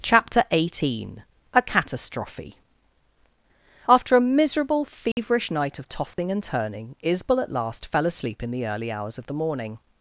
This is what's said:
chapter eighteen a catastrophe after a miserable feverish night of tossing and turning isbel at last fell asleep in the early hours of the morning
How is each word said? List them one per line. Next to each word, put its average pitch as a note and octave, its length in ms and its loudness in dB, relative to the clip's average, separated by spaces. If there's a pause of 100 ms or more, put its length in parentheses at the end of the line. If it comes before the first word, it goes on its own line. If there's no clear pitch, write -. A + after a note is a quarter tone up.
chapter A3+ 460 4
eighteen A#2 720 0 (320)
a B3 80 4
catastrophe - 920 -2 (1300)
after B3+ 260 6
a B3 60 8
miserable D4 640 2
feverish A#3 640 -4
night D3 300 -2
of - 100 -14
tossing F3 420 -4
and G3+ 120 -2
turning A2+ 580 -4
isbel F#3 400 0
at - 100 -6
last A2+ 360 -4
fell D3+ 180 0
asleep C3 380 -4
in A#2+ 80 -6
the B2 160 -4
early A2 240 -4
hours G#2+ 260 -6
of B2 80 -10
the - 80 -10
morning C3+ 460 -4 (220)